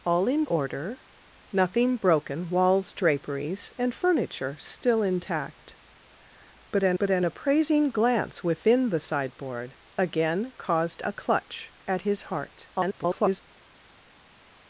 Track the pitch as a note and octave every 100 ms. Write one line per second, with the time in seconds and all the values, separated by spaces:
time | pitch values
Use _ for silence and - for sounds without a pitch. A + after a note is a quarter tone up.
0 | F3 F3 G3+ D4+ D4+ E3 C3+ C#3 E3+ C4
1 | - - - - - F#3+ F#3 A#3 B3 B3
2 | F#3 D#3 - D3 F3 F3+ F#3 F#3+ F#3+ -
3 | F3 C#3+ - C#3 C#3+ F#3+ - - B3 -
4 | F4+ E4 D#3+ - C3 D3+ - - B3 A3+
5 | G3+ F3+ - E3 C#3 - - - - -
6 | - - - - - - - G3+ F#3+ F3+
7 | G3 F#3 F3 - C#4+ D4 D#4 D4+ D4 G#3+
8 | A#3+ A#3 - - F3 D#3+ G#3+ B3+ B3 E3
9 | - D3+ C3+ - C3+ A#2+ B2 - - -
10 | F#3 D#3+ D#3+ E3+ B3+ - - E3 E3 -
11 | - - - G3+ - - - - - F#3
12 | G3+ G3+ - E3 - - - - F3+ -
13 | F3 - F#3+ F#3+ - - - - - -
14 | - - - - - -